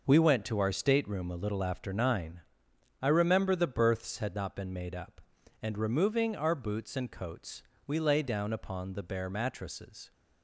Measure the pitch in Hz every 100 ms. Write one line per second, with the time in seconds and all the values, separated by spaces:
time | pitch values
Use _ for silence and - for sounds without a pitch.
0 | - 151 160 127 - 107 98 - - 139
1 | 117 101 90 87 101 98 92 90 - 98
2 | 127 110 80 85 - _ _ _ _ _
3 | 135 160 170 190 190 180 165 123 113 113
4 | - - 104 95 98 - 95 92 90 90
5 | 87 - - _ - _ 110 104 107 127
6 | 202 220 226 170 156 160 107 107 - 135
7 | 123 - 87 87 - - _ _ - 156
8 | 156 147 131 104 104 110 - 92 92 92
9 | 82 95 92 101 123 - 90 - 92 104
10 | - _ _ _